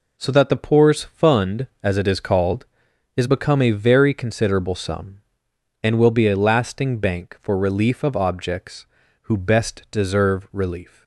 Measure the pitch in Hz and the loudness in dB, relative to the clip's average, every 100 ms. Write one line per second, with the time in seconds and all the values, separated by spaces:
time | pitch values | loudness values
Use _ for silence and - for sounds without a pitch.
0 | _ _ - 135 135 135 - 151 151 147 | _ _ 0 2 2 -2 2 4 4 2
1 | - _ 160 123 92 107 135 _ 101 98 | -6 _ 2 4 0 -6 -10 _ -2 0
2 | 98 95 - 95 87 120 - _ _ _ | 0 -2 0 0 0 -4 -8 _ _ _
3 | _ - 123 139 - 143 123 104 113 127 | _ -4 -2 -2 0 2 2 2 2 4
4 | 143 - 117 - 107 95 90 90 - 82 | 2 0 -8 -4 0 0 -2 -6 -8 -10
5 | 95 101 _ _ _ _ _ _ 110 113 | -12 -20 _ _ _ _ _ _ -2 4
6 | 117 113 107 98 104 117 120 - 135 117 | 4 4 2 2 2 0 -2 -6 -6 -2
7 | 101 90 90 - - 95 98 98 113 123 | -4 -4 -10 -14 -4 -2 0 0 0 0
8 | 151 113 92 90 90 90 - - _ _ | -4 -2 -2 -4 -8 -8 -10 -20 _ _
9 | _ _ - 107 92 110 - - _ 110 | _ _ -4 -4 2 0 0 -12 _ -6
10 | 95 101 98 95 - 98 92 85 87 _ | -2 0 0 -2 -6 -6 -6 -6 -14 _